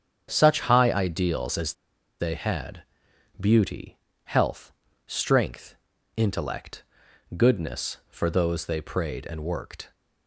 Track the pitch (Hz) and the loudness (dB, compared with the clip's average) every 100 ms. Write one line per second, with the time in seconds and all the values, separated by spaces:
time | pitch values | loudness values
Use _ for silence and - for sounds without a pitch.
0 | _ _ - - 151 - - 123 123 90 | _ _ -8 4 4 4 4 4 4 2
1 | 92 80 90 71 62 - 80 - _ _ | 0 0 0 0 -4 -4 -6 -8 _ _
2 | _ _ 85 78 110 85 65 69 - _ | _ _ -6 -2 -2 -4 -6 -14 -20 _
3 | _ _ _ - 101 113 98 - - _ | _ _ _ -2 4 4 4 -4 -12 _
4 | _ _ - 135 80 - - _ _ _ | _ _ -2 0 0 -2 -20 _ _ _
5 | _ - - 131 80 60 - _ _ _ | _ -8 2 2 2 -8 -20 _ _ _
6 | _ - 110 98 71 - - - _ _ | _ 0 0 0 -4 -6 -10 -20 _ _
7 | _ _ _ 87 120 104 76 64 - - | _ _ _ 2 4 4 -4 -6 -10 -10
8 | _ - 85 90 85 85 - 80 - 92 | _ -4 0 2 0 -2 -4 -6 -4 -4
9 | 80 65 - 78 78 87 - - - _ | -4 -6 -8 -8 -6 -6 -8 -16 -18 _
10 | _ _ | _ _